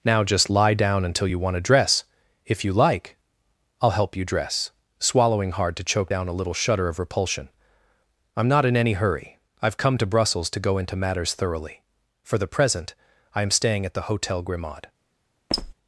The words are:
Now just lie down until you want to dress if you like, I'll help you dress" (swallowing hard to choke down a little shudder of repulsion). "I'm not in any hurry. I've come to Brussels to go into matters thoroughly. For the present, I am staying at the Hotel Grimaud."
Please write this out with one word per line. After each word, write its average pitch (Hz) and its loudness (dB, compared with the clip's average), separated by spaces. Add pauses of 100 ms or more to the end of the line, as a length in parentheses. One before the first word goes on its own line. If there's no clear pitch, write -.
Now 113 4
just 98 2
lie 104 4
down 101 0
until 90 -2
you 92 -2
want 90 -2
to 90 -2
dress 117 2 (420)
if - -2
you 98 0
like, 123 2 (680)
I'll 117 6
help 98 0
you 95 -2
dress" - -4 (260)
(swallowing 110 2
hard 87 -2
to 92 -10
choke 98 -2
down 92 -2
a 87 -4
little 90 -4
shudder 92 0
of 82 -4
repulsion). 87 -4 (840)
"I'm 113 2
not 143 4
in 120 4
any 117 4
hurry. 90 -2 (220)
I've 107 -2
come 131 2
to 104 0
Brussels 104 0
to - -6
go 98 0
into 92 -4
matters 92 -2
thoroughly. 80 -6 (400)
For - -2
the 101 0
present, 107 -2 (400)
I 104 -2
am 101 0
staying 104 0
at 90 -6
the - -6
Hotel - -4
Grimaud." 85 -8 (1000)